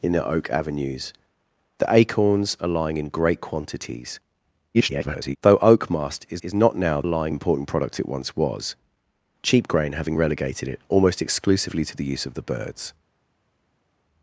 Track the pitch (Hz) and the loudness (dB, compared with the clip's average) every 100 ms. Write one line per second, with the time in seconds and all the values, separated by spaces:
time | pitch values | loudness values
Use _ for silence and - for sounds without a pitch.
0 | 85 85 - 80 - 69 78 73 67 65 | 2 0 0 -2 0 -4 -2 -4 -4 -6
1 | - _ _ _ _ _ _ _ - 113 | -12 _ _ _ _ _ _ _ 4 6
2 | 113 - 104 101 101 - 87 82 80 78 | 6 4 2 2 0 -4 -2 -2 0 -2
3 | 76 82 82 85 - 80 73 - - 58 | -4 0 2 0 -4 -6 -6 -10 -10 -12
4 | 60 - _ _ _ _ _ 113 - 71 | -12 -16 _ _ _ _ _ 0 0 -4
5 | 71 71 - 69 104 104 110 113 - 85 | -6 -8 -8 2 6 8 8 6 4 -4
6 | 71 - - 87 90 101 113 - 87 73 | -4 -10 -12 -10 -4 2 2 2 0 0
7 | 87 82 78 73 90 73 71 78 64 - | -2 -2 -2 -4 0 -2 0 -2 -2 -4
8 | - 67 65 - 73 50 - - _ _ | -6 -6 -8 -2 -2 -2 -10 -14 _ _
9 | _ _ _ _ - 127 - 80 76 76 | _ _ _ _ 2 2 4 0 0 -4
10 | 78 80 80 78 67 - 65 - _ 98 | -2 0 0 0 -4 -4 -8 -8 _ 4
11 | 92 - 80 - - 98 - 82 78 - | 4 2 -4 -2 2 2 0 -4 -4 -4
12 | 69 67 67 64 - 60 53 - - _ | -6 -4 -6 -10 -6 -6 -6 -12 -16 _
13 | _ _ _ _ _ _ _ _ _ _ | _ _ _ _ _ _ _ _ _ _
14 | _ _ | _ _